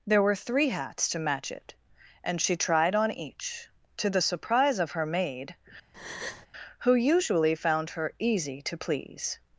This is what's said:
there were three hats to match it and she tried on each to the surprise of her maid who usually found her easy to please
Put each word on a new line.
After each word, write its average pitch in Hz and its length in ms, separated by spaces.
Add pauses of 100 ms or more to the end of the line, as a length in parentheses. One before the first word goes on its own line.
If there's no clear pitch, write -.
there 208 160
were 202 100
three 254 360
hats 151 400
to 165 100
match 151 320
it - 240 (480)
and 175 180
she 185 140
tried 170 400
on 214 160
each - 580 (280)
to 208 120
the 185 120
surprise 240 580
of 165 140
her 160 120
maid 156 500 (1200)
who 254 160
usually 233 600
found 156 360
her 160 280
easy 156 440
to - 140
please - 600 (200)